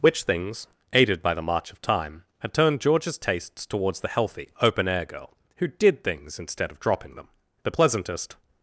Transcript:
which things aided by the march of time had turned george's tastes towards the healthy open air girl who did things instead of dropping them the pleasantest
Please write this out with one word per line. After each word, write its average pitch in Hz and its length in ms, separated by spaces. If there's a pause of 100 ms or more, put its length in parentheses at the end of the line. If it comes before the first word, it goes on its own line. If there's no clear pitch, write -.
which 160 220
things 95 420 (280)
aided 104 280
by 85 140
the 82 80
march 82 280
of - 100
time 82 420 (160)
had - 160
turned 156 260
george's 156 380
tastes - 480
towards 95 320
the - 80
healthy - 420 (100)
open 107 280
air 92 180
girl 69 280 (240)
who 175 100
did 185 360
things 76 360
instead 87 320
of - 80
dropping 95 360
them - 140 (340)
the - 80
pleasantest 113 680 (260)